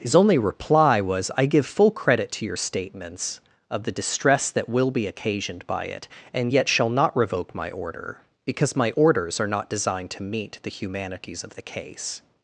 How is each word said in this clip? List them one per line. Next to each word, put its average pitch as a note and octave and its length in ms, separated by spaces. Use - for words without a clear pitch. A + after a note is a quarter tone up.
His B2 140
only F#3+ 240
reply C3+ 600
was: F#2+ 380
"I C3+ 80
give D3 220
full G#3 240
credit A#2 400
to - 140
your F2+ 120
statements F2+ 880
of G#2+ 140
the A2+ 80
distress - 580
that - 200
will B2+ 220
be B2+ 160
occasioned F#2+ 600
by F2+ 200
it, F#2+ 200
and B2 200
yet C3+ 160
shall A#2 200
not C3+ 280
revoke G2 360
my F2 200
order, E2+ 460
because C3+ 300
my A#2 160
orders B2+ 500
are G#2+ 80
not G2+ 220
designed F#2 420
to - 100
meet G2+ 420
the G#2+ 60
humanities F#2+ 760
of - 100
the - 60
case." - 640